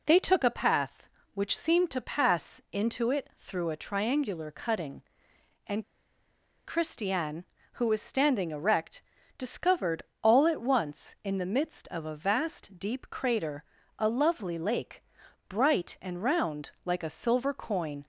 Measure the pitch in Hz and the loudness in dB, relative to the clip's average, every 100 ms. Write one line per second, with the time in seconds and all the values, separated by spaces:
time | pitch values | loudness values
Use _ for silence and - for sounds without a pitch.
0 | - 349 - 370 247 - 233 156 139 - | 6 4 6 4 4 2 2 2 0 -8
1 | - _ _ 196 202 - - 339 349 254 | -20 _ _ -4 -2 -2 4 4 4 -2
2 | - - 254 175 - - _ 202 226 - | -4 2 4 2 0 -16 _ -2 -2 0
3 | 240 277 - _ - 185 170 156 - 196 | 0 0 -4 _ -8 -4 -2 -4 -4 -2
4 | 220 285 247 165 151 - - 214 147 139 | 0 0 0 -4 -8 -6 -2 -2 -4 -10
5 | _ _ _ _ _ _ - 208 - _ | _ _ _ _ _ _ -6 -6 -6 _
6 | _ _ _ _ _ _ - 330 330 - | _ _ _ _ _ _ -6 -2 -2 -4
7 | 196 185 156 156 - _ _ - 233 214 | -2 0 -2 -6 -12 _ _ -2 0 0
8 | - 269 294 233 170 151 175 180 - - | 0 2 2 2 0 0 2 2 0 -18
9 | _ _ _ - 254 - 349 370 180 165 | _ _ _ -8 -6 0 2 2 0 -2
10 | - _ 220 240 320 320 240 254 147 - | -6 _ 6 6 6 0 2 2 0 -8
11 | - - 202 196 185 233 320 - - 165 | -14 -8 -4 -2 0 0 -2 -8 -8 -6
12 | 156 151 180 233 311 - - 180 202 254 | -6 -4 0 0 -2 -6 -16 -6 -4 -4
13 | - - 254 233 156 143 _ _ _ - | -8 -4 0 0 -2 -6 _ _ _ -2
14 | 220 240 302 320 185 170 175 220 123 - | 0 4 2 2 -4 -2 0 -2 -4 -16
15 | _ _ - _ _ 196 277 240 - - | _ _ -20 _ _ 0 2 2 -2 -8
16 | 190 175 220 339 180 147 147 _ 175 180 | -8 -4 0 0 -2 -4 -10 _ -4 -2
17 | 156 - 233 240 262 269 - 196 160 143 | -4 -4 0 0 0 -6 -4 -2 -2 -6